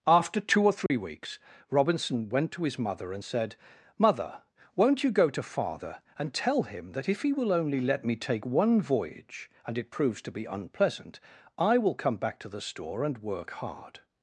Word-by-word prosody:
After 170 +4 +6
two 205 0 +4
or 205 - +7
three 145 -8 0
weeks, 85 -9 -9 0.3
Robinson 140 -5 +2
went 135 +8 0
to 175 - -5
his 135 -5 -2
mother 100 -5 -4
and 100 +1 -8
said, 110 0 -3 0.4
"Mother, - - +3 0.3
won't 255 +9 +4
you 275 - +4
go 205 -7 +6
to 135 - -4
father - - -6 0.2
and - - -5
tell - - +2
him 90 - -12
that 135 +6 -5
if 200 +1 0
he 285 -1 +3
will 250 -7 0
only 150 -6 +1
let 125 -2 0
me 120 0 +1
take 115 -1 -3
one 210 - +4
voyage 140 -7 -4 0.2
and 120 0 -5
it 120 - -5
proves 130 -9 0
to - - -9
be 110 +2 -7
unpleasant, 100 -4 -2 0.4
I 235 +4 +5
will 220 - +2
come - - 0
back - - -4
to - - -12
the - - -10
store - - -6
and 145 -3 -1
work 105 -2 -7
hard?" - - -10
140 Hz, 200 wpm, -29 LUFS, -, 0.4 s, or